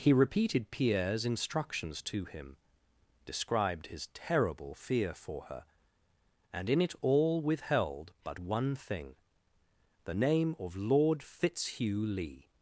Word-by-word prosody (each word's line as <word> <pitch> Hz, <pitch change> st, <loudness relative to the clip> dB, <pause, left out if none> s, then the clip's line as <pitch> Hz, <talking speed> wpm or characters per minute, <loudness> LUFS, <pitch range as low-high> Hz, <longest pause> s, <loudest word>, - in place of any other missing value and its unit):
He 145 Hz, -, +8 dB
repeated 135 Hz, -, +3 dB
Pierre's 110 Hz, -3 st, +1 dB
instructions 115 Hz, -, -2 dB
to 100 Hz, -3 st, -4 dB
him, 70 Hz, -6 st, -13 dB, 0.7 s
described 100 Hz, -8 st, -1 dB
his -, -, -9 dB
terrible 70 Hz, 0 st, 0 dB
fear 110 Hz, -9 st, -1 dB
for -, -, -10 dB
her, -, -, -11 dB, 0.9 s
and 95 Hz, +7 st, -3 dB
in 150 Hz, +6 st, +6 dB
it 175 Hz, -2 st, 0 dB
all 155 Hz, +5 st, +4 dB
withheld 140 Hz, -, 0 dB
but -, -, -8 dB
one 110 Hz, +10 st, -1 dB
thing 85 Hz, -, -8 dB, 0.9 s
the 85 Hz, -, -6 dB
name 160 Hz, +9 st, +3 dB
of 90 Hz, -1 st, -8 dB
Lord 140 Hz, +8 st, +4 dB
Fitzhugh 110 Hz, -, -1 dB
Lee. 85 Hz, -10 st, -6 dB
110 Hz, 125 wpm, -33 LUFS, 90-145 Hz, 0.9 s, He